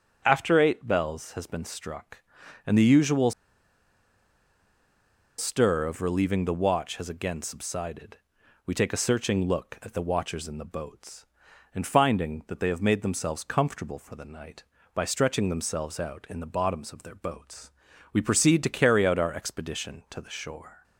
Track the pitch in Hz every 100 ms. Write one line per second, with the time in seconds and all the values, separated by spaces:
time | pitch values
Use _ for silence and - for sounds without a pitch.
0 | _ _ 120 139 - 160 151 - 123 92
1 | 78 78 - - 82 85 85 - - 73
2 | - - _ _ - - - 107 110 143
3 | 143 143 123 - _ _ _ _ _ _
4 | _ _ _ _ _ _ _ _ _ _
5 | _ _ _ - - - 110 82 78 80
6 | 90 90 95 98 90 85 98 87 78 -
7 | 87 85 92 82 - - - 90 85 -
8 | - - _ _ _ _ - 90 98 -
9 | - 120 - 98 90 87 - - - -
10 | 85 87 - 80 78 76 76 80 76 -
11 | - - _ _ _ - _ - - 143
12 | 139 104 80 78 - - 92 85 104 107
13 | 101 87 85 78 - - 143 - 76 71
14 | - 73 71 78 76 - _ _ _ -
15 | 87 - 135 - 98 82 - 80 78 -
16 | 80 69 - 85 85 90 92 - - -
17 | - - 87 - _ - - _ _ -
18 | - 107 107 107 156 160 143 - 127 110
19 | 95 87 85 80 - - 82 76 - -
20 | _ - - - 76 78 85 - _